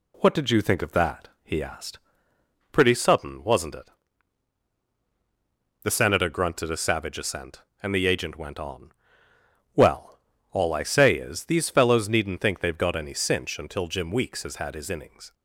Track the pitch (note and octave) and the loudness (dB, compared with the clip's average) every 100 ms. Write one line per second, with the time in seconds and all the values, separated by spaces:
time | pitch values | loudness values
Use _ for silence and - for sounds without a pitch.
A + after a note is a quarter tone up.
0 | _ - G3+ E3+ B2+ A2+ G2+ F2+ D#2+ F2 | _ 2 2 2 2 2 2 0 0 0
1 | D#2+ C2+ - _ _ D#2+ C2+ - - - | 0 -2 -20 _ _ -6 -6 -10 -16 -16
2 | _ _ _ _ _ _ _ - B2 A#2+ | _ _ _ _ _ _ _ 4 4 4
3 | - - C#2+ C2+ E2+ A2 D#2+ B1+ - _ | 2 2 0 -8 0 0 0 -12 -18 _
4 | _ _ _ _ _ _ _ _ _ _ | _ _ _ _ _ _ _ _ _ _
5 | _ _ _ _ _ _ _ _ G#2 - | _ _ _ _ _ _ _ _ -4 2
6 | A2+ F#2+ F2 D2+ F2 D#2+ D#2+ D#2+ - D#2+ | 4 4 2 0 -4 -4 -6 -4 -2 -2
7 | D#2 - - D2+ C2 - _ _ G2+ G2 | -4 -8 -10 -10 -14 -20 _ _ -4 0
8 | F#2 F#2 E2 D2+ D2 C#2+ D2 B1+ B1+ _ | 0 0 -4 -10 -12 -10 -12 -12 -20 _
9 | _ _ _ _ _ _ _ - G#2 C#2 | _ _ _ _ _ _ _ 4 6 4
10 | - _ _ _ _ G2 E2+ D#2 D#2 - | -12 _ _ _ _ -2 0 0 0 4
11 | C3+ D2 B1+ D#2 - E3 - - A#2+ A#2+ | 4 4 -4 -12 -2 -2 2 2 4 4
12 | G#2 A2+ G2 F2+ A2 F2 F2 E2 F2+ E2 | 4 0 0 -2 -2 0 -4 0 -2 -2
13 | C#2+ C#2 - G2+ B1+ - D2+ G2+ F2 F#2+ | -8 -6 -2 -2 -4 -10 -8 -6 -4 -4
14 | E2 A#2 A2 - D2 - D2 D#2 D2+ E2 | -2 -4 -4 -8 -12 -8 -8 -8 -8 -10
15 | - _ - _ | -10 _ -20 _